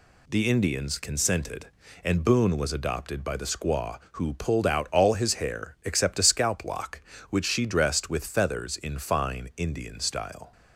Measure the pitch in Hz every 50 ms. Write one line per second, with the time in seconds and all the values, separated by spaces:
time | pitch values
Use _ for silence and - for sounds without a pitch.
0 | _ _ _ - - - - 107 107 120 123 123 101 82 67 67 69 71 - -
1 | - - 73 71 - 110 92 82 78 - - - - - _ _ - - - -
2 | - 90 90 85 78 117 123 123 113 98 82 73 71 71 78 69 69 71 62 62
3 | 65 - 71 69 69 69 69 - 69 - - - - 85 78 65 58 57 58 -
4 | - - - - 85 78 71 - - - 113 113 104 92 76 76 73 - - 87
5 | 95 104 113 101 120 113 - - 82 67 58 55 55 - - _ - 101 - -
6 | 104 95 - - 98 - - - 120 117 104 - - - - - - - - -
7 | _ - - - - - - 98 87 - - - 120 113 92 85 78 73 73 -
8 | - - 82 78 - - - 113 101 78 69 60 58 64 - - - 76 71 67
9 | - - 85 76 69 65 65 64 64 64 _ - 85 82 73 - 60 55 55 -
10 | - - - 62 53 - - - - - _ _ - _ _